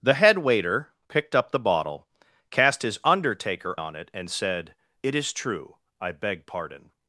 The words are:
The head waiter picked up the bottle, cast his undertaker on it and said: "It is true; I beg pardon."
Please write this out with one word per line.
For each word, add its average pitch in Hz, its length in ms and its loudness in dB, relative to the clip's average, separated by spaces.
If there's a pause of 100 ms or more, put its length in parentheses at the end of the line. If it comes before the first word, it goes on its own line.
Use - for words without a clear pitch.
The 135 120 6
head 202 240 6
waiter 117 500 0 (180)
picked - 280 -2
up 127 160 2
the - 80 0
bottle, 80 480 0 (420)
cast 135 320 2
his 110 220 -4
undertaker 113 720 0
on 80 220 -8
it 78 160 -14
and 90 180 -10
said: 87 440 -4 (280)
"It 135 120 -2
is 143 180 -4
true; 95 440 -8 (240)
I 90 120 -6
beg 87 340 -6
pardon." 80 440 -10 (200)